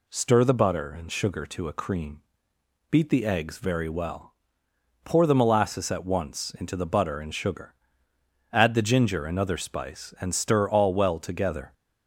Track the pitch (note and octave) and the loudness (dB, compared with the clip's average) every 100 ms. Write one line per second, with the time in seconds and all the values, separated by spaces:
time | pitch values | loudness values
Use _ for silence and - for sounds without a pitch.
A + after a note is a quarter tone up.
0 | _ - - A#2+ B2 A#2+ G2+ E2+ D2 E2 | _ -8 4 6 6 4 2 2 -6 -12
1 | E2 - G#2 F2 D2+ - E2 - - F#2 | -10 -4 -2 -4 -10 -6 -6 -6 -4 -4
2 | D2 D2 _ _ _ _ _ _ _ D3 | -6 -12 _ _ _ _ _ _ _ 0
3 | D#3 C3+ G#2+ F2+ D#2 - F#2+ E2+ D#2+ E2 | 2 0 0 -2 -4 -6 -4 -4 -4 -4
4 | E2 - - _ _ _ _ _ _ _ | -6 -8 -16 _ _ _ _ _ _ _
5 | - E3 E3 C3+ A2+ G#2+ G2+ - - F2 | 0 2 6 6 6 4 2 -4 -6 -6
6 | F2+ F#2 - - - - F2+ F2+ E2+ G#2 | -2 -2 -2 -10 -12 -10 -8 -6 0 0
7 | E2+ D2 D#2 - G#2 E2 - _ _ _ | 0 -4 -8 -4 -4 -6 -16 _ _ _
8 | _ _ _ _ _ A2+ A#2 A#2 G#2 C3 | _ _ _ _ _ 4 6 6 2 4
9 | A2+ F2+ D2+ F2+ G2 E2 - D2+ C2 D2 | 4 0 -4 -2 -2 -4 -6 -8 -8 -12
10 | - - F#2 - - A2 G2+ G#2 G2+ F#2 | -18 -8 -6 -4 0 2 4 2 2 2
11 | F#2+ E2 - F2+ F#2+ D#2 B1+ _ _ _ | 0 0 -8 -4 -4 -4 -12 _ _ _